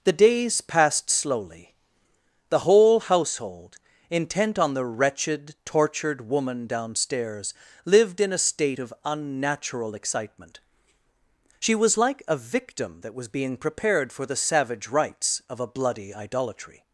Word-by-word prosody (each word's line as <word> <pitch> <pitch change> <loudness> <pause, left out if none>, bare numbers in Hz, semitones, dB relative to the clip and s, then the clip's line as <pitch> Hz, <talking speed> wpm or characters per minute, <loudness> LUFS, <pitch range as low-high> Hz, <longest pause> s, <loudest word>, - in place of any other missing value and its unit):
The 190 - +4
days 225 +4 +5
passed 155 -2 +3
slowly. 90 - -2 0.7
The - - +3
whole 215 +5 +7
household, 140 - -2 0.3
intent 190 +6 -1
on 165 -4 +3
the 130 -2 -3
wretched, 140 +5 -2
tortured 150 -3 0
woman 125 -1 -3
downstairs, 115 -3 -3 0.3
lived 205 +1 +5
in 195 -2 +1
a 180 - -2
state 140 -5 +1
of 125 -3 -9
unnatural 140 -6 -4
excitement. 105 0 -7 1.0
She 225 - +3
was 220 -1 +4
like 255 +4 +1
a 160 - +1
victim 120 - -6
that - - -12
was 125 -2 -10
being 135 -2 -4
prepared 155 - -1
for 135 - -8
the 140 - -6
savage 120 - 0
rites 150 +4 0
of 125 -1 -10
a 125 - -4
bloody 115 -7 -5
idolatry. 125 +5 -8
140 Hz, 135 wpm, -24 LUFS, 120-170 Hz, 1.0 s, whole